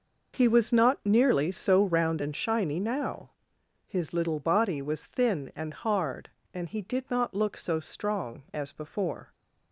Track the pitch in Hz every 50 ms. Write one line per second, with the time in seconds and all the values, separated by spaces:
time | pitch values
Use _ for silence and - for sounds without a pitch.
0 | _ _ _ _ _ _ - - 254 233 220 240 220 - 240 226 226 247 277 -
1 | _ 202 208 233 262 277 190 139 147 165 190 - - - 185 190 208 185 170 165
2 | 165 160 165 151 151 151 143 - - 226 226 233 196 151 143 175 202 220 247 294
3 | 269 160 - - - - _ _ _ _ _ _ _ _ _ _ _ _ - 180
4 | 165 - - 170 165 165 156 147 139 165 170 208 226 208 160 139 139 143 156 156
5 | - - _ - 247 240 196 151 139 - - 151 160 156 143 - - 226 208 196
6 | 170 139 123 - - - _ _ _ _ - 185 170 165 - 214 190 - 254 262
7 | 254 _ 254 247 247 - - 202 214 208 - - - - 165 160 - - - -
8 | - 208 214 196 139 117 117 135 135 - - 151 143 - - - 151 - - 208
9 | 196 165 123 - - _ _ _ _ _ _ _ _ _